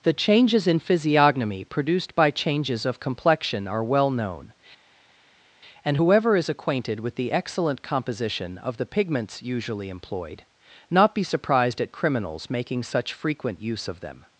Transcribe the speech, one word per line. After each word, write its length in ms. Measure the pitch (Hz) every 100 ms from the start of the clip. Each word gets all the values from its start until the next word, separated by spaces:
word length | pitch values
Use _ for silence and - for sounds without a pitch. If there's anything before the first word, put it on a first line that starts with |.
The 100 | 170
changes 520 | 156 - 214 247 226
in 140 | 180 165
physiognomy 840 | - 180 151 147 147 131 110 95
produced 520 | - - 143 180 -
by 160 | - 151
changes 560 | - 165 147 135 113 131
of 120 | 120
complexion 680 | 139 123 170 156 - 107 98
are 160 | 107
well 260 | 113 139 139
known; 440 | 127 104 80 87 _ - - _ _ _ _ _ _ _ _ - -
and 140 | 151 143
whoever 400 | 165 208 226 196
is 120 | 160
acquainted 520 | 147 - 135 120 110
with 160 | 117 -
the 160 | 123
excellent 500 | 127 - - 165 131
composition 760 | - 139 123 110 110 - 90 95
of 200 | - 117
the 80 | 123
pigments 560 | 208 185 139 107 -
usually 480 | 120 123 110 107 98
employed, 540 | 92 - 95 80 - _ _ _ - _
not 240 | 175 214
be 120 | -
surprised 580 | 185 160 - 131 123 -
at 80 | 120
criminals 600 | - 160 127 90 78 -
making 320 | 123 123 123
such 300 | 117 127 -
frequent 460 | - 160 147 127 87
use 280 | 110 110 -
of 120 | 87
them. 260 | 78 65 -